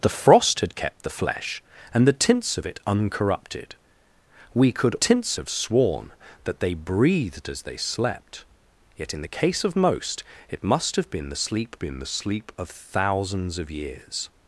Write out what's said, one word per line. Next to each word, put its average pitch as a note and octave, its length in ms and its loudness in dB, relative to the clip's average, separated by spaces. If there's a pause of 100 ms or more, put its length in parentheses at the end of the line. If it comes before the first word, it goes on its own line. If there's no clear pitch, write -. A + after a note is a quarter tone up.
The - 80 2
frost - 520 6
had F2 120 -2
kept - 300 -6
the - 120 -6
flesh - 480 -6 (300)
and A#2+ 140 6
the C#3 120 4
tints - 380 2
of - 80 -6
it F2 220 -8
uncorrupted. G2+ 880 -2 (800)
We B2+ 180 6
could - 300 2
tints - 380 2
have C#2+ 140 -8
sworn F2 640 0 (320)
that F2+ 160 -4
they F2+ 120 0
breathed G2+ 720 0
as C#2 160 -10
they - 140 -10
slept, - 680 -6 (520)
yet - 160 -8
in D2+ 80 -8
the E2 140 -10
case - 280 0
of F#3+ 140 -2
most F3 460 0 (260)
it - 140 -8
must A#2 320 0
have F#3 160 -2
been D2 180 -6
the C#2 120 -8
sleep - 420 -4
been C#2 200 -6
the C2+ 120 -10
sleep G#2 460 -6
of F2+ 120 -8
thousands F#2+ 880 -2
of D2+ 100 -8
years. D2 600 -10 (180)